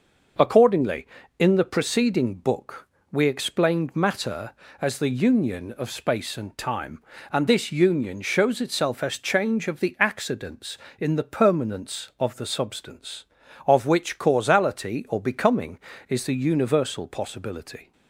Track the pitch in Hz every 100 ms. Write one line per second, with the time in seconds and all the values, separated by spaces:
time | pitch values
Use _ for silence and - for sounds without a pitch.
0 | _ _ _ - 139 214 240 185 117 78
1 | - - - _ 170 190 175 175 156 233
2 | 240 180 120 95 - - - - _ _
3 | _ 139 147 131 - - 165 170 156 165
4 | 196 - 123 82 110 _ - - 143 -
5 | 143 127 220 247 127 90 90 120 123 -
6 | - 117 - - 101 - - 107 69 78
7 | _ - - 143 147 233 - 151 185 165
8 | 104 95 95 - 220 233 247 - 143 123
9 | 139 - - 190 220 226 180 151 185 -
10 | 208 - - 117 101 - - - - -
11 | 156 156 147 - 214 170 113 98 - -
12 | - _ 123 - 117 - 101 - - -
13 | - - - _ - - - 139 123 170
14 | - - 160 127 113 196 170 - 98 127
15 | - 110 110 127 220 226 82 92 - -
16 | - 127 - 131 139 156 123 151 127 -
17 | 82 - 98 - 95 85 - - - _